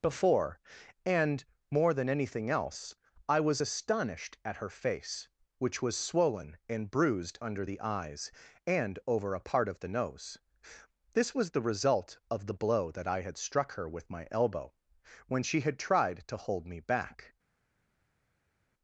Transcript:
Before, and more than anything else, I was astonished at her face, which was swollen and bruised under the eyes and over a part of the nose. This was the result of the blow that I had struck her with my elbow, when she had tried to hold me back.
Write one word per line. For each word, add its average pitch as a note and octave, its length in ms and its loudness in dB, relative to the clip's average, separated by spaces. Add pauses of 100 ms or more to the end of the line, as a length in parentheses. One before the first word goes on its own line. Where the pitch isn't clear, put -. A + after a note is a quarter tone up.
Before, B2+ 580 4 (460)
and D#3 400 2 (240)
more D#3 240 4
than C3 160 2
anything B2 400 0
else, A#2+ 460 -4 (340)
I D3+ 100 6
was D3+ 220 2
astonished D3 880 -2
at G#2 100 -2
her G#2 140 -8
face, - 580 -4 (300)
which - 240 -2
was A#2 160 0
swollen G#2 600 0 (120)
and A2 200 -2
bruised A#2+ 520 2
under G2+ 240 -4
the G2 180 -4
eyes F2+ 500 -6 (360)
and B2 400 0
over G2+ 260 0
a F2+ 80 -2
part A#2 280 2
of F2+ 100 -6
the F2+ 100 -8
nose. F#2+ 480 -4 (760)
This A#3+ 200 2
was G#3+ 180 0
the A#2+ 120 0
result A2+ 540 2 (100)
of G#2 160 -4
the G#2 140 -4
blow G#2 320 2
that F2 160 -6
I F#2 140 -2
had F2+ 160 -8
struck - 380 -2
her F2+ 120 -6
with D#2+ 220 -10
my E2+ 220 -8
elbow, G2 420 0 (540)
when C3 160 0
she D#3 180 0
had C#3 180 -2
tried A#2+ 480 0
to - 80 -6
hold F#2 320 -4
me F2 140 -10
back. - 520 -4 (1500)